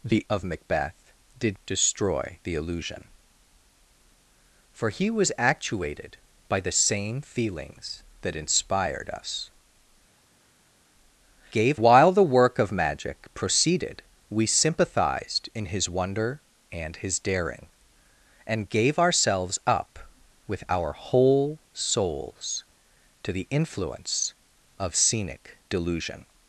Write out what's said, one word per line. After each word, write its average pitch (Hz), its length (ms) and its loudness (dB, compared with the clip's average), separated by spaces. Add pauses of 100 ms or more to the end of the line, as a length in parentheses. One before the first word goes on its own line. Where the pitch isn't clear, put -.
The 110 260 0
of 101 140 -2
Macbeth 80 680 -4 (260)
did 107 260 0
destroy 92 760 0
the 85 140 -4
illusion, 82 520 -6 (1600)
for 113 200 -4
he 190 180 -2
was 214 300 0
actuated 104 800 -2 (280)
by 98 140 0
the 92 120 -4
same 110 500 0
feelings - 800 -6 (180)
that 85 160 -4
inspired 80 720 -2
us, - 420 -10 (2000)
gave 113 300 2
while 123 360 8
the 190 180 6
work 127 300 6
of 104 140 2
magic 78 600 -4
proceeded - 680 -2 (260)
we 107 160 0
sympathized - 1080 0
in 107 120 -8
his 90 200 -4
wonder 98 540 -4 (280)
and 82 280 -10
his 95 200 -4
daring, 90 520 -4 (760)
and 110 240 -4
gave 120 300 2
ourselves 101 680 2
up - 320 -2 (480)
with - 220 -6
our 87 240 -2
whole 135 720 2 (120)
souls - 920 -4 (580)
to - 80 -6
the 92 180 -6
influence - 840 -4 (440)
of 95 160 -6
scenic - 640 -2 (120)
delusion. 85 560 -4 (240)